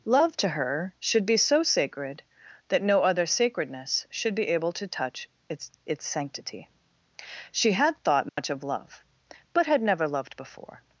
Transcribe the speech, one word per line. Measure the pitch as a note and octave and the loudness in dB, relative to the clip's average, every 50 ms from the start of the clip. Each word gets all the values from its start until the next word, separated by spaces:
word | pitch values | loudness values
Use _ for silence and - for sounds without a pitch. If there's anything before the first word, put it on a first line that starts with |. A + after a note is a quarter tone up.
| _ | _
Love | G#3+ A#3+ C#4 D#4+ E4+ D#4 | 4 4 4 4 4 2
to | - - F3+ | -2 -2 -2
her | C#3+ D3+ C3+ B2 C#3 D3+ F3+ F#3+ _ _ | 0 0 -2 -2 -2 -2 -4 -6 _ _
should | - - - A3+ G3 | -6 0 0 2 2
be | G#3 A3+ | 4 2
so | G#3+ - - C#4+ D#4 | 2 4 4 4 2
sacred | E4 - - F3+ C#3+ C3+ - C#3+ C#3 C3+ D3 - _ _ _ _ - - - - _ _ | 4 2 2 2 0 0 -4 -8 -8 -8 -10 -12 _ _ _ _ -20 -20 -20 -20 _ _
that | G3 F3 | 0 2
no | F#3+ G3+ G3+ G3 - | 4 4 4 6 6
other | F#3 F3+ F3+ F3 | 4 4 2 0
sacredness | D#3+ - - A#3+ B3 A#3+ F#3 D#3 C3+ C3+ C3 C3+ - - - - _ | 0 2 2 0 0 0 -2 -4 -4 -6 -12 -6 -4 -4 -4 -4 _
should | - - - A3+ G3+ | -10 -4 -2 -2 0
be | G#3 G#3+ | 0 0
able | - E3+ E3 D#3+ E3+ | 0 0 0 0 -2
to | F3 - G3+ | -4 -4 -8
touch | F#3 - - C3+ B2+ - - - _ _ _ _ | -8 -4 -4 -4 -4 -4 -10 -16 _ _ _ _
its | _ D#3 - - - _ _ _ | _ -10 -10 -10 -18 _ _ _
its | - D#3 - - | -6 -6 -4 -4
sanctity. | - - D#3 C#3+ C#3 - A#2+ - - - G2 - _ _ _ _ _ _ _ _ _ _ - - - - - - - | -6 -4 -4 -4 -6 -10 -12 -12 -12 -14 -14 -16 _ _ _ _ _ _ _ _ _ _ -20 -18 -16 -16 -16 -16 -8
She | - - - A3+ F#3 | -4 0 2 2 4
had | G3 C#4 D#4+ D#4 _ _ | 4 2 2 0 _ _
thought | E3+ D3 C#3 - | 2 2 2 2
much | C3+ _ - - - | -2 _ -8 -6 -6
of | C#3+ C#3 D3 | -6 -6 -4
love, | C#3 C3+ G2 - _ - - _ _ _ _ _ _ - - _ _ _ | -6 -6 -6 -6 _ -20 -20 _ _ _ _ _ _ -20 -20 _ _ _
but | F4 E4 | 0 2
had | D4+ D4+ B3+ A3+ | 4 2 2 4
never | G#3+ F#3+ D#3+ D#3+ | 2 2 2 2
loved | D3 C#3+ C#3 C3 - - | 0 0 -2 -4 -6 -12
before. | - C3+ - - - - - - A#2+ _ _ _ _ | -16 -16 -16 -16 -18 -18 -18 -20 -20 _ _ _ _